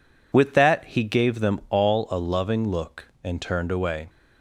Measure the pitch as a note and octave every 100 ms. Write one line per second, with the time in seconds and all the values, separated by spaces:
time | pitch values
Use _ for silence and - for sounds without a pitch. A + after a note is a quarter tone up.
0 | _ _ _ B2+ C3+ - C#3+ D#3+ - -
1 | G#2+ A#2+ A#2+ A2+ G#2+ G2 - G2+ G#2 G#2+
2 | A2 F#2 F2 F2+ F#2 A2+ A2 F2 D#2+ -
3 | - _ F2+ F2 - F2+ E2+ F#2 F2+ D#2
4 | D#2+ _ _ _